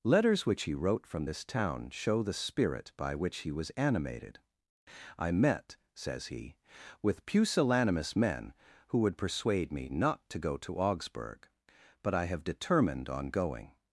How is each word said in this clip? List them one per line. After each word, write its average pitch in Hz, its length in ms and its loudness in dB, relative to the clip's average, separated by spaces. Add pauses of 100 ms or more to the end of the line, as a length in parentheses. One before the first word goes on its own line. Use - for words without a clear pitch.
Letters 208 440 4
which 104 160 2
he 78 100 -2
wrote 90 320 0
from 78 200 -4
this 78 200 -6
town 67 480 -4
show 113 320 0
the 98 100 -2
spirit - 640 -2
by 71 200 -4
which 85 240 -2
he 78 120 -4
was 78 200 -4
animated. 76 680 -2 (800)
"I 85 140 -2
met," 104 460 2 (160)
says - 340 -8
he, 57 280 -10 (480)
"with 104 220 0
pusillanimous 123 920 2
men, 73 380 0 (360)
who 120 100 0
would 104 180 2
persuade 95 560 0
me 65 160 -6
not 120 400 0
to - 100 -8
go 78 200 -2
to 87 200 -8
Augsburg; 80 720 -4 (520)
but 95 140 0
I 87 100 2
have 87 200 -4
determined 82 640 0
on 67 200 -4
going. 67 460 -2 (180)